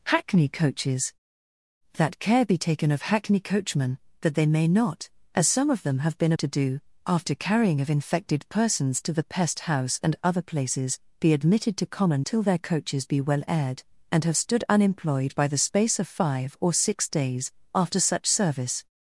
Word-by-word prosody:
Hackney 220 - +3
Coaches. 135 -3 -1 0.8
'That - - -1
care 245 +6 +4
be 195 -5 +2
taken 155 -2 0
of 145 -2 -1
hackney 210 -1 +1
coachmen, 170 -10 -2 0.2
that 165 -4 0
they 160 - +3
may 155 +1 +3
not 220 +8 +1 0.3
(as 180 -4 +5
some 265 - +4
of 255 -10 -1
them 140 -3 -1
have 155 +2 -2
been 165 -1 +2
to 155 - -2
do 135 -1 -2 0.3
after 165 -4 0
carrying 190 -2 +1
of 140 - -4
infected 150 +1 -2
persons 190 - +1
to 175 - -3
the 160 -1 -1
pest 175 0 -2
house 135 -6 -1
and 155 -2 0
other 180 0 +1
places) 135 -4 -3 0.2
be 165 -3 +5
admitted 195 - +2
to 180 - -2
common 160 -8 0
till 220 +10 -1
their 190 -4 +2
coaches 145 -5 -3
be 145 -2 -1
well 145 +1 0
aired, 135 -6 -2 0.3
and 165 -2 +3
have 165 -2 +1
stood 235 +8 +1
unemployed 170 -10 +2
by 145 -1 +2
the 140 -1 +2
space 215 +2 +2
of 190 - -2
five 135 -1 -3
or 175 -1 +1
six 210 +7 +2
days 130 -4 -3 0.2
after 185 0 +1
such - - +2
service. 140 - +1
160 Hz, 185 wpm, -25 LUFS, 140-190 Hz, 0.8 s, as